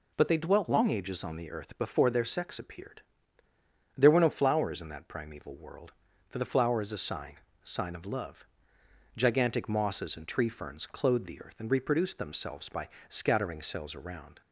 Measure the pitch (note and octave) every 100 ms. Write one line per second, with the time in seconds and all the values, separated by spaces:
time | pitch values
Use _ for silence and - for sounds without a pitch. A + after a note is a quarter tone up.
0 | _ - D#3 E3 E3+ G3+ E3+ C#3+ A#3 A2
1 | F2+ F#2 F2 D#2+ E2 E2 - - A2+ -
2 | B2+ A#2+ A#2 - F3 - - - - -
3 | _ _ _ _ _ _ _ _ _ -
4 | C#3+ E3 E3 - C3+ D#3 G2+ D#2 D#2+ C#2+
5 | - D#2+ D2+ D2 C#2+ C#2+ D#2 C#2+ - _
6 | _ _ _ B2+ B2 C3+ A#2+ A#2+ G2+ G#2
7 | - E2 C#2+ D2 _ _ - - F2+ F2
8 | F#2 B2+ E2 D#2+ - _ _ _ _ -
9 | _ - B2+ A#2+ B2 A#2 - G#2+ G#2 -
10 | E2+ - D#2+ - A#2 - D2 D#2 - -
11 | C3 B2 - - - - A2 C3 C3 D3+
12 | F#3 - D#2+ - - C#2+ - E2 D#2 -
13 | - - - A2+ F#2 D#2+ - F2 D2+ C#2+
14 | E2 F2 C#2+ - _